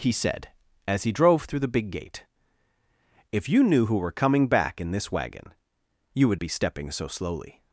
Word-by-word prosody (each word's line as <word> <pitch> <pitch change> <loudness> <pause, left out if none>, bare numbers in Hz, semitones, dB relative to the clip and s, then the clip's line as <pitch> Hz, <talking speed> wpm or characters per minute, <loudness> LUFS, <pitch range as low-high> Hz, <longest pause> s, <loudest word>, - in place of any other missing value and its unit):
he 125 - +3
said, 115 - -3 0.4
as 100 +1 -1
he 115 - 0
drove 165 +3 +5
through 145 - -5
the 135 - -1
big 120 -6 -2
gate. - - -11 1.1
"If 105 - -3
you 265 +6 +6
knew 150 - +5
who 110 -1 0
were 90 -3 -3
coming 135 - +3
back 105 - +1
in 85 0 -6
this 100 +2 -4
wagon - - -7 0.6
you 135 0 +4
would 100 -6 -1
be 85 - -6
stepping 70 -2 -4
so - - -5
slowly." 85 -3 -8
115 Hz, 195 wpm, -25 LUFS, 90-140 Hz, 1.1 s, you